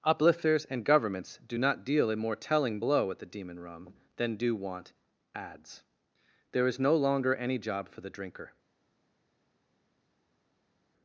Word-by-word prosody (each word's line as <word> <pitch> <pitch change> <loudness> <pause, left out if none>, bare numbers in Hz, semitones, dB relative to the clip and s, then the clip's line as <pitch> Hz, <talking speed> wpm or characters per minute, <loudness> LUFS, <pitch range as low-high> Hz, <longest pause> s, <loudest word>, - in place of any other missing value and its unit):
Uplifters 155 -1 +4
and 125 -3 -5
governments 105 -11 +2
do 120 - -5
not 135 +3 +1
deal 140 -4 +2
a 110 - 0
more 110 0 -2
telling 135 -8 0
blow 140 -8 +2
at - - -8
the - - -11
demon 90 -1 -12
rum 85 +2 -15 0.2
than 115 -2 -2
do 120 0 0
want 95 -3 -9 0.4
"ads." - - -13 0.7
There 125 0 +2
is 130 0 -1
no 140 +4 +4
longer 140 -3 +2
any 125 +1 -2
job 100 -4 -5
for - - -17
the 95 - -10
drinker. 95 -3 -12
120 Hz, 145 wpm, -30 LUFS, 100-140 Hz, 0.7 s, Uplifters